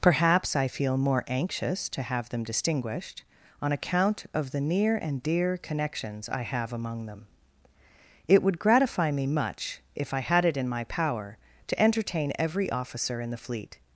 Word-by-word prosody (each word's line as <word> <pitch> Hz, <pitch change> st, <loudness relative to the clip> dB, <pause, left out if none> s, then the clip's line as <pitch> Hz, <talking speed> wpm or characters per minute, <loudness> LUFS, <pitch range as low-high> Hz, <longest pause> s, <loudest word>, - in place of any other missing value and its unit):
Perhaps 170 Hz, +1 st, +5 dB
I 135 Hz, -2 st, +3 dB
feel 130 Hz, 0 st, -1 dB
more 135 Hz, -2 st, +2 dB
anxious 180 Hz, +8 st, -1 dB
to -, -, -4 dB
have 125 Hz, -2 st, -3 dB
them 120 Hz, -1 st, -3 dB
distinguished, 115 Hz, +1 st, -2 dB, 0.4 s
on 145 Hz, -, 0 dB
account 185 Hz, +8 st, +1 dB
of 150 Hz, -3 st, -1 dB
the 140 Hz, +1 st, -3 dB
near 195 Hz, +9 st, +2 dB
and 150 Hz, -, -3 dB
dear 175 Hz, +5 st, +1 dB
connections 150 Hz, -11 st, -5 dB
I 135 Hz, -, -3 dB
have 120 Hz, -1 st, -3 dB
among 115 Hz, -1 st, -5 dB
them. 105 Hz, 0 st, -13 dB, 1.0 s
It 195 Hz, +4 st, +8 dB
would 190 Hz, -2 st, +2 dB
gratify 215 Hz, -, +4 dB
me 140 Hz, -1 st, -1 dB
much, 140 Hz, -6 st, -2 dB
if 145 Hz, -, -4 dB
I 135 Hz, 0 st, -1 dB
had 175 Hz, +6 st, +4 dB
it 165 Hz, -5 st, +3 dB
in 130 Hz, -2 st, -1 dB
my 120 Hz, -1 st, -3 dB
power, 115 Hz, -10 st, -3 dB, 0.3 s
to -, -, -2 dB
entertain 210 Hz, -10 st, +2 dB
every 170 Hz, +5 st, 0 dB
officer 125 Hz, -1 st, -3 dB
in 120 Hz, -, -5 dB
the 120 Hz, -, -5 dB
fleet." 115 Hz, -3 st, -8 dB
140 Hz, 170 wpm, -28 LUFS, 120-175 Hz, 1.0 s, It